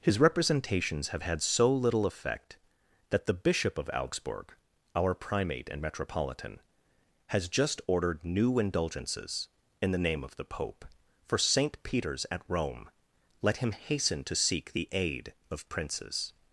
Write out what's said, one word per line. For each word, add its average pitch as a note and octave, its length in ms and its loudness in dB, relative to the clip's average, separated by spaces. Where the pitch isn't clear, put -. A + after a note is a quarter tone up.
His G#2 180 4
representations C3 880 2
have D#2+ 120 -4
had E2 220 -2
so A#2+ 280 4
little A#2 360 2
effect, - 500 -6
that - 160 0
the G2+ 80 0
Bishop C#3 420 0
of D2 160 -6
Augsburg, B1 600 -6
our F2+ 180 4
primate F2 560 -2
and C#2+ 100 -6
metropolitan, C#2 800 -6
has F#2 200 0
just C#3 380 0
ordered F2 380 2
new G#2+ 360 2
indulgences, - 920 -2
in F#2+ 100 2
the F#2 80 2
name D#2+ 240 0
of - 140 -12
the D#2 80 -8
pope, - 400 -8
for A#2+ 100 2
Saint - 460 2
Peter's G#2+ 480 -2
at F2 160 -4
Rome. C#2 420 -2
Let G#2 160 4
him A#2 160 0
hasten F#2+ 520 -2
to D#2+ 100 -4
seek - 360 0
the E2 220 -2
aid D#2+ 400 -2
of - 160 -8
princes. - 680 -6